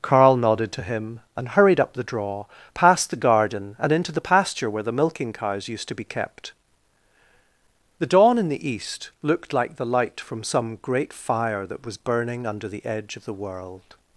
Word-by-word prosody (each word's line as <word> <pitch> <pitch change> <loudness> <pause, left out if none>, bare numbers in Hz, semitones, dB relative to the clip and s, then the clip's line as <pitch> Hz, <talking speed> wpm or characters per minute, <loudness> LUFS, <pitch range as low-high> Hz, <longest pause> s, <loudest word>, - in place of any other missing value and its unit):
Carl 130 -1 +7
nodded 115 -3 +1
to - - -7
him 115 0 -7 0.2
and 125 +1 -7
hurried 195 -4 +7
up 140 - +1
the 125 -1 -5
draw, 100 -4 -6 0.3
past 175 0 +5
the - - -5
garden, 110 -4 +2
and 155 - 0
into 170 +3 +1
the 165 - -2
pasture 185 - +2
where 110 +1 -4
the 115 - -4
milking 145 -3 -1
cows 100 -2 -5
used 110 -3 -8
to - - -6
be - - -9
kept. - - -8 1.5
The - - -2
dawn 220 +6 +7
in 205 -7 0
the 145 0 -4
east 110 -8 -7
looked - - -1
like 120 +7 -1
the 130 -4 -5
light 125 +1 -1
from 110 -1 -10
some 115 -1 -2
great 130 +3 -2
fire 110 -4 -3
that - - -12
was 110 -4 -10
burning 120 0 -3
under 105 -1 -6
the 105 - -12
edge 110 -1 -6
of - - -17
the 110 - -8
world. 95 -2 -12
115 Hz, 195 wpm, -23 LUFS, 105-140 Hz, 1.5 s, Carl